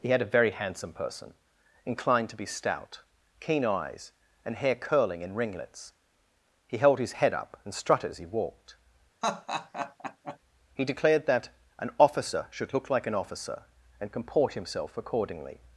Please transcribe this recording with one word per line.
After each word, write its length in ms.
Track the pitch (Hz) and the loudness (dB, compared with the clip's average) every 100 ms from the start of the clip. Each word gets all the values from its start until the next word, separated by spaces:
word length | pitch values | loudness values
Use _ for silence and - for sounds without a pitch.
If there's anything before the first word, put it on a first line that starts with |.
He 80 | 120 | 4
had 120 | 127 | 2
a 160 | 107 120 | 4 4
very 120 | 113 | 4
handsome 440 | - 101 90 87 | 2 -8 -6 -12
person, 420 | - 69 - 53 - _ _ _ _ | -6 -6 -6 -16 -20 _ _ _ _
inclined 440 | - 117 - 120 110 | -8 -2 2 2 2
to 40 | |
be 120 | 110 98 | -6 -8
stout, 540 | - 104 78 - - _ _ _ _ | -4 -2 -4 -8 -20 _ _ _ _
keen 240 | - 151 | -2 2
eyes, 480 | 117 95 71 - - _ _ _ | 2 0 -4 -10 -18 _ _ _
and 120 | - | -10
hair 180 | 113 139 | -2 0
curling 480 | 120 - 147 107 85 | 0 2 4 4 0
in 140 | 90 | -6
ringlets. 580 | 101 113 87 65 - - _ _ _ _ _ _ _ _ | -4 -4 -4 -12 -14 -20 _ _ _ _ _ _ _ _
He 100 | 113 | 4
held 200 | 143 135 | 6 6
his 140 | 113 | -2
head 220 | - 131 | 2 2
up, 240 | 64 - - | 2 -8 -14
and 100 | 104 | -12
strutted 380 | - - 143 85 | -8 2 2 2
as 80 | - | -8
he 80 | |
walked. 520 | 87 110 87 - - - _ _ _ _ 208 185 - - - - 139 _ - - - - _ _ _ | -6 -4 -4 -6 -20 -20 _ _ _ _ -2 -2 -6 -8 -6 -8 -8 _ -14 -12 -14 -14 _ _ _
He 100 | - | -4
declared 400 | 147 135 156 156 | -2 4 4 6
that 240 | 143 123 - _ _ - | 4 2 0 _ _ -10
"an 100 | 117 - | -8 6
officer 500 | 143 - - 80 76 | 6 6 -2 -4 -4
should 240 | - 110 | -8 -4
look 160 | 135 - | -4 0
like 160 | 127 110 | 0 0
an 80 | |
officer, 480 | 104 90 87 - - - _ _ _ | -2 -4 -8 -8 -10 -12 _ _ _
and 140 | 104 | -8
comport 400 | 123 117 160 127 | -6 0 2 2
himself 420 | 117 87 95 76 | -2 -8 -8 -6
accordingly." 680 | - - 120 98 85 67 - - | -10 -4 -4 -2 -6 -12 -14 -20